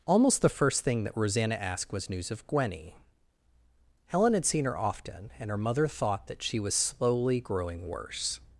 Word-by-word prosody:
Almost 245 +4 +6
the 165 - +7
first 140 -3 +2
thing 120 -5 +1
that 100 - -7
Rosanna 110 +1 +1
asked 90 -2 -5
was 100 -1 -5
news 90 +1 -6
of 110 0 -9
Gwenny. 130 -10 -2 1.1
Helen 220 +7 +4
had 190 -8 +1
seen 150 -3 +3
her 125 -2 -2
often 100 +1 -6
and 105 - -8
her 105 - -3
mother 120 +9 +1
thought 100 -8 -3
that - - -12
she 115 - -1
was 100 -1 -1
slowly 120 +1 +2
growing 90 -6 -5
worse. - - -4
115 Hz, 180 wpm, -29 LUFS, 100-130 Hz, 1.1 s, the